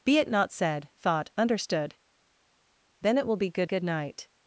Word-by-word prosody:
Be 275 Hz, +3 st, +6 dB
it 300 Hz, -, +5 dB
not 200 Hz, -3 st, +3 dB
said, 150 Hz, -6 st, -2 dB
thought, 160 Hz, -4 st, 0 dB
understood 200 Hz, -9 st, +1 dB, 1.1 s
Then 215 Hz, +5 st, +4 dB
it 280 Hz, -3 st, +1 dB
will 220 Hz, -1 st, +1 dB
be 195 Hz, -1 st, 0 dB
good 180 Hz, 0 st, -1 dB
good 185 Hz, +1 st, -2 dB
night. 160 Hz, -5 st, -4 dB
185 Hz, 175 wpm, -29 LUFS, 160-220 Hz, 1.1 s, Be